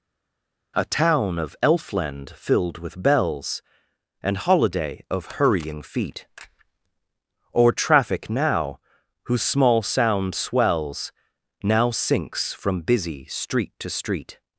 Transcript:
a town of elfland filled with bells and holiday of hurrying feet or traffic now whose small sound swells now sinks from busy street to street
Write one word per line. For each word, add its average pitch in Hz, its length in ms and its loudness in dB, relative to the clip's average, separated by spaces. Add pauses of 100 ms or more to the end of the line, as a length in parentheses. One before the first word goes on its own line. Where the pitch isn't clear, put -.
(760)
a 95 80 0
town 131 540 0
of 78 240 -4
elfland 87 680 0
filled 90 480 -2
with 85 220 -10
bells 90 640 0 (580)
and 98 160 -2
holiday 95 720 0
of - 300 -6
hurrying 80 440 0
feet - 440 -6 (1300)
or 120 180 6
traffic - 580 2
now 110 520 -2 (480)
whose 123 140 0
small 123 400 4
sound 101 520 0
swells 85 800 -2 (500)
now 110 300 2
sinks - 600 -4
from 92 280 -4
busy 85 460 -2
street - 520 -4
to 90 100 -8
street - 520 -6 (180)